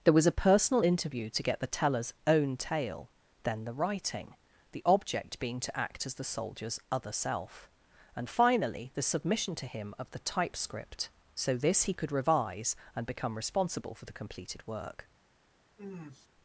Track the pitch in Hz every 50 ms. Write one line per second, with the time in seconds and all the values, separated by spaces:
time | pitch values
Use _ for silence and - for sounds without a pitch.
0 | _ 175 156 160 151 170 - - - 190 190 208 - - 262 247 - 175 180 175
1 | - 160 135 123 110 110 - - - 127 113 - 131 - - - 160 143 135 117
2 | 117 - - _ _ 151 160 156 147 139 131 127 - - 165 156 135 107 82 78
3 | - - _ _ _ _ _ _ - 120 110 110 110 117 117 135 160 196 208 190
4 | - - - 104 - - - _ _ _ _ _ _ _ - - - - 185 202
5 | - - - 107 - - - - 131 120 120 127 - - - 131 120 - - -
6 | - 135 - - 135 - - - 107 98 - - 110 113 - - _ _ 131 131
7 | - 107 104 - - 135 127 92 92 - - - - - _ _ _ _ _ -
8 | - - - - 123 - - - 240 240 254 226 147 117 80 - 117 131 _ -
9 | 135 - - 147 - 160 - - - - 165 - 135 123 - 113 104 104 - -
10 | 131 - - - _ - - 185 175 - - - - - - 110 - - - -
11 | - - _ _ _ _ _ - - 139 127 120 135 156 202 - - - 185 -
12 | 165 143 147 139 135 160 160 143 117 98 90 101 113 - - - - - _ 123
13 | 117 - 123 - - 117 110 110 - - - 196 190 170 - 131 - - 107 -
14 | - 104 - - 110 101 - - 90 - - - - - 110 104 - - - -
15 | - _ _ _ _ _ _ _ _ _ _ _ _ _ _ - 202 196 190 175
16 | 160 143 131 - - _ _ _